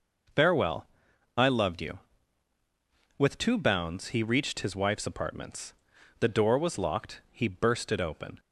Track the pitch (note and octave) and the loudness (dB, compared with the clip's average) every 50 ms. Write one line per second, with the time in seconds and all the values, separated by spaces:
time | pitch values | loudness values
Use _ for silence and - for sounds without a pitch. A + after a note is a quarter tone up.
0 | _ _ _ _ _ _ _ - D3 F3+ F3+ C#3 G2 E2 D2 - - _ _ _ | _ _ _ _ _ _ _ 4 4 4 4 4 2 0 0 -4 -8 _ _ _
1 | _ _ _ _ _ _ _ A#2+ B2 C#3 C3 A2+ G#2 F#2 E2+ - E2 C#2+ - - | _ _ _ _ _ _ _ 4 4 4 4 2 2 0 0 -4 -8 -10 -10 -12
2 | _ _ _ _ _ _ _ _ _ _ _ _ _ _ _ _ _ _ _ _ | _ _ _ _ _ _ _ _ _ _ _ _ _ _ _ _ _ _ _ _
3 | _ _ _ - C#3 C3+ - - - A#3 B3 A3+ C#3 A#2+ G2+ F2+ E2+ E2 E2 F#2 | _ _ _ 2 2 2 2 0 0 0 0 2 2 2 2 2 0 -4 -6 -8
4 | - - - A#2+ A2 G#2+ A#2+ C3+ D3 - - - - G#2 F#2 G2 G2 G2+ G#2 - | -10 -4 -2 -2 0 0 0 -2 -2 -4 -8 -6 -6 -6 -2 0 0 0 0 -2
5 | - - - - - - - - - G2 - - - - - _ _ _ _ - | -6 -8 -6 -6 -6 -6 -6 -10 -14 -12 -12 -14 -16 -16 -18 _ _ _ _ -20
6 | - - _ _ - A2+ G#2 A#2 G#2 G#2+ A#2+ C#3+ E3 E3+ - - F#2 D#2 D#2 - | -20 -20 _ _ -2 0 2 2 4 4 4 2 0 -2 -2 -2 -2 -2 -2 -4
7 | - - - - _ _ _ - B2+ G#2 F#2 _ - A#2 A#2+ - - - A2 F#2 | -6 -8 -18 -20 _ _ _ -4 -4 -4 -2 _ 2 2 2 0 -2 -4 -4 -2
8 | F#2 D#2+ D2 _ - - - - _ _ | -2 -6 -6 _ -14 -14 -14 -18 _ _